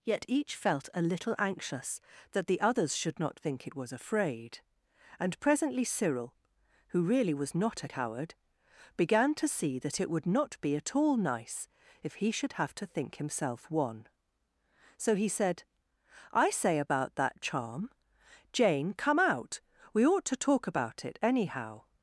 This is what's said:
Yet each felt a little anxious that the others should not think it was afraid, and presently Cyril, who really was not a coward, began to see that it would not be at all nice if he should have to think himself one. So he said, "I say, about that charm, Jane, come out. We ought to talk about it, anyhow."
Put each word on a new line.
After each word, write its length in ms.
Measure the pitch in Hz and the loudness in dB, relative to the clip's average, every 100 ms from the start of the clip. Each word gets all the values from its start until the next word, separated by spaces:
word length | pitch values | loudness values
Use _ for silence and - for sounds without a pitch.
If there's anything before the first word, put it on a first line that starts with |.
Yet 220 | - 202 - | -2 -2 0
each 280 | 269 285 | -2 -2
felt 340 | - 208 143 - | -2 0 0 -2
a 80 | 180 | 0
little 340 | 170 180 - - | 0 0 -4 -2
anxious 600 | 196 175 - 127 - - _ - - | -2 -4 -8 -8 -8 -10 _ -20 -4
that 160 | 202 180 | -4 0
the 120 | 180 | 2
others 360 | 208 247 156 | 4 2 0
should 240 | - 165 - | 0 -4 -2
not 200 | 156 - | -4 -2
think 280 | 160 131 - | -6 -6 -8
it 80 | |
was 160 | 139 123 | -10 -8
afraid, 680 | 131 - 214 180 113 117 - _ _ _ _ - - | -10 -4 -2 0 -4 -12 -18 _ _ _ _ -20 -4
and 200 | 185 - | -4 0
presently 440 | 285 294 302 254 | 2 2 2 0
Cyril, 520 | 233 - 190 127 120 _ _ _ _ _ _ | -2 0 0 0 -6 _ _ _ _ _ _
who 140 | 175 | 0
really 300 | 170 262 196 | 2 2 2
was 200 | 139 143 | 0 0
not 300 | 170 220 - | 0 0 -2
a 60 | 165 | -8
coward, 480 | - 120 113 160 - _ _ _ - - | -4 -4 -4 -8 -12 _ _ _ -20 -12
began 400 | - 170 214 269 | -2 4 6 4
to 140 | 302 302 | 2 -2
see 300 | - 147 127 | -2 -2 -2
that 200 | 143 - | -6 -4
it 100 | 180 | -2
would 180 | 160 170 | 0 2
not 300 | 220 302 - | 2 0 -4
be 160 | 147 147 | -2 -2
at 180 | - | 0
all 220 | 277 302 254 | 2 2 2
nice 500 | 170 117 113 - - _ - - | 2 -2 -6 -12 -12 _ -20 -10
if 140 | 156 | -10
he 160 | - 208 | -2 -2
should 220 | - 277 | -2 -6
have 200 | - 151 - | -2 -4 -4
to 100 | 135 | -8
think 300 | - 120 - | -6 -6 -6
himself 520 | 151 - 143 120 - | -6 -4 -4 -6 -4
one. 380 | 156 127 110 107 _ _ _ _ _ _ _ - _ | -2 -2 -4 -18 _ _ _ _ _ _ _ -20 _
So 180 | - | 0
he 140 | 196 208 | 2 2
said, 360 | - 196 175 - _ _ _ _ - - | 2 0 0 -8 _ _ _ _ -20 -2
"I 180 | 226 339 | 2 4
say, 280 | - 196 151 | 2 2 2
about 380 | 143 139 131 - | 2 0 0 0
that 240 | 135 - | -2 -2
charm, 500 | - 143 117 120 214 _ _ _ - - _ | -4 -4 -4 -8 -10 _ _ _ -20 -20 _
Jane, 400 | - 220 143 160 | 4 4 4 0
come 260 | - - 302 | 0 2 4
out. 420 | 370 135 - - _ _ - | 4 2 -4 -14 _ _ -2
We 140 | 214 269 | 4 6
ought 180 | 381 - | 4 0
to 100 | 262 | -2
talk 300 | - 277 - | 2 2 2
about 380 | 160 113 - | -2 -2 -4
it, 140 | 131 - | -10 0
anyhow." 680 | 226 262 175 135 110 107 _ _ | 2 2 0 -4 -8 -12 _ _